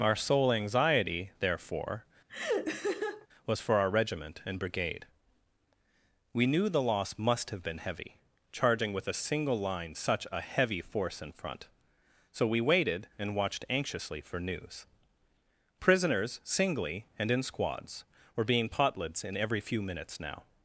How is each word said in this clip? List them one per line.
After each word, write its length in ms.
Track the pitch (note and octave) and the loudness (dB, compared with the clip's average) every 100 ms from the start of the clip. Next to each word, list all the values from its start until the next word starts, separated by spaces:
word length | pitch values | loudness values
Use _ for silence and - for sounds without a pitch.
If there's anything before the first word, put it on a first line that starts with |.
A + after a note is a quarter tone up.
Our 140 | G#2+ | 4
sole 360 | G#2+ - C#3 C3 | 2 4 4 6
anxiety, 760 | A2+ G#2 A#2+ D#3 C#3+ F2 E2+ G2 - | 4 2 2 4 4 4 -2 -6 -2
therefore, 640 | F#2 E2+ - D#2 - G#2+ - _ _ - E5 A4 - - G4+ - G#4+ G#4 - - - | 0 0 -4 -6 -4 -6 -10 _ _ -8 -2 -2 -2 -4 -4 -2 -4 -6 -18 -12 -4
was 160 | G#2+ | -4
for 140 | - G#2 | 2 4
our 120 | G2 | 4
regiment 540 | G2+ A2 E2+ D2+ - | 2 0 -4 -10 -10
and 140 | - F#2+ | -8 -4
brigade. 480 | F#2+ - E2+ - - _ _ _ _ _ _ _ _ _ _ _ _ | -4 -2 -4 -6 -14 _ _ _ _ _ _ _ _ _ _ _ _
We 160 | A#2+ B2 | 2 4
knew 200 | D#3 G#3 | 4 2
the 140 | D#3+ | 2
loss 320 | B2 G#2 F#2+ - | 2 0 -2 0
must 340 | A2+ A#2+ - | 0 0 -2
have 120 | G2+ | -6
been 160 | E2+ E2 | -6 -4
heavy, 380 | - E2 - - _ _ _ | -6 -6 -12 -16 _ _ _
charging 420 | - B2 A2+ A2 | 2 4 4 0
with 140 | G2 F#2+ | -2 -4
a 160 | - | -6
single 340 | - D3+ D3 A2+ | -2 0 0 0
line 380 | G2 F#2 E2 | 0 -2 -6
such 340 | D#2 - A2 - | -4 0 0 0
a 80 | F2 | -6
heavy 400 | - - B2 F#2+ | -2 0 2 0
force 420 | - A2 F2+ - | -4 -2 -2 -4
in 120 | D2+ | -12
front; 340 | - E2 - - _ _ _ _ _ _ | -10 -10 -10 -14 _ _ _ _ _ _
so 160 | - A#2 | 0 2
we 140 | A#2 | 4
waited 480 | A#2+ F3 D3+ E2+ - - | 4 4 4 -2 -6 -6
and 180 | G#2 G2+ | -2 0
watched 300 | G2 - - | 0 -2 -2
anxiously 520 | B2+ C#3 A2 - D#2 | -2 -2 -6 -6 -8
for 180 | - F2+ | -6 -4
news. 460 | F2+ E2+ - - - _ _ _ _ _ _ _ _ _ | -4 -4 -8 -16 -18 _ _ _ _ _ _ _ _ _
Prisoners, 600 | - F#3 F3 G#2 A2+ - | 4 4 4 0 -2 -6
singly 680 | - - F#3+ C3+ D#2 F2 - - | -4 0 2 2 -2 -4 -10 -4
and 100 | A2 | 0
in 140 | B2 | 0
squads, 640 | C3 - F2 B1+ - - - _ - - | 0 -2 -2 -2 -10 -16 -16 _ -8 -2
were 100 | A2 | 2
being 220 | A#2+ A2+ | 2 2
potlids 580 | - C#3 - E2 - | 2 2 2 -6 -4
in 120 | F#2 F#2+ | -6 -2
every 240 | G#2+ A2 | 0 -2
few 200 | - A2+ | 0 -2
minutes 380 | F#2+ E2+ - - | -2 -6 -8 -8
now. 240 | D#2 - - _ | -8 -8 -16 _